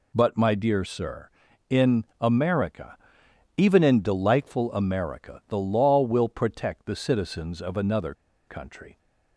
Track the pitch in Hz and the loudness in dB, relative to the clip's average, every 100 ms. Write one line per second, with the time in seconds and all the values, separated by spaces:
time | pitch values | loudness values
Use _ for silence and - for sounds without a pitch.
0 | _ 117 117 - 113 104 113 101 90 - | _ 0 0 2 0 2 0 -2 -4 -8
1 | 80 60 - _ _ _ _ 131 131 117 | -10 -10 -18 _ _ _ _ 2 4 2
2 | - _ 117 120 160 170 87 - - - | -2 _ 0 2 0 -2 -4 -8 -20 -20
3 | _ _ _ _ _ - 196 190 151 123 | _ _ _ _ _ 2 4 6 6 4
4 | 92 95 98 135 - 131 120 104 98 95 | 2 0 2 2 0 -6 -4 -2 -2 -2
5 | 82 65 - - _ 104 98 110 143 143 | -4 -8 -16 -20 _ -6 -2 0 2 2
6 | 127 120 117 - 113 - 107 - - 104 | 2 0 0 -2 -6 -4 -10 -8 -10 -8
7 | - 120 87 - 80 85 87 98 101 107 | -2 -2 -2 -8 -10 -8 -6 -4 -2 -2
8 | 80 69 _ _ _ - 69 - - _ | -4 -12 _ _ _ -16 -16 -18 -20 _
9 | _ _ _ | _ _ _